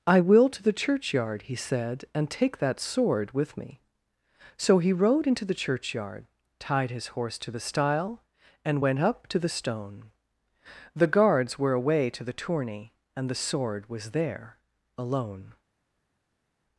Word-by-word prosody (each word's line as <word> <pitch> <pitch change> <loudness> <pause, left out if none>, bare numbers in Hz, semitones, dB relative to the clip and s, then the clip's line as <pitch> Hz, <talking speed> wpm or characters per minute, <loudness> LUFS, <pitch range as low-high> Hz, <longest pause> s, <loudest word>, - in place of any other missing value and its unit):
"I 180 +2 +9
will 215 +8 +8
to 270 - -11
the 215 -1 +4
churchyard," 135 - -1
he 125 +3 -8
said, 120 +1 -4
"and 150 0 -1
take 255 +9 0
that - - -1
sword 135 - 0
with 145 +2 -2
me." - - -13 0.8
So 195 -3 +6
he 185 +2 +3
rode 240 - +3
into 240 -4 +1
the 185 -3 -3
churchyard, 120 -6 -4 0.3
tied 135 -3 -1
his 120 -2 -7
horse 120 -2 -6
to 120 - -8
the 120 - -8
stile, 155 - -1 0.4
and 145 -2 0
went 135 -1 +2
up 205 +9 0
to 190 - 0
the 170 -2 -2
stone. 110 -2 -7 0.8
The 170 +2 +5
guards 165 - +4
were 140 -1 +1
away 130 0 +2
to 120 - -10
the 125 +1 -7
tourney, 115 -11 -5 0.2
and 130 -1 -4
the 125 - -3
sword 115 -8 -3
was 110 -1 -9
there, 160 +2 -4 0.4
alone. 115 -5 -5
135 Hz, 155 wpm, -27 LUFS, 120-180 Hz, 0.8 s, I